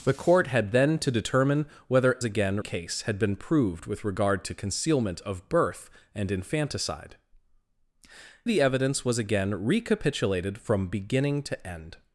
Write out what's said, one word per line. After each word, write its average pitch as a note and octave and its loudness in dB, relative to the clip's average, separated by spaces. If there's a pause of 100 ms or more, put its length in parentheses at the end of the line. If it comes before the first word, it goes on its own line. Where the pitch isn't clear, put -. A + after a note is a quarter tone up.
The C3+ 2
court F3 4
had A2+ 0
then C#3+ 4
to C#3+ 0
determine C3+ 2 (200)
whether B2+ 4
again G2+ 0
case F2 -8
had G#2+ -4
been G2 0
proved G2+ 0
with G#2 -6
regard G2+ 0
to F2+ -8
concealment G#2+ -2
of F#2+ -10
birth C3+ 0 (240)
and G2 -2
infanticide. G2+ -4 (1300)
The G#3 2
evidence C3 2
was A#2+ 2
again G2+ 0
recapitulated G#2 0
from F#2+ 0
beginning C3 -2
to - -10
end. E2 -14 (160)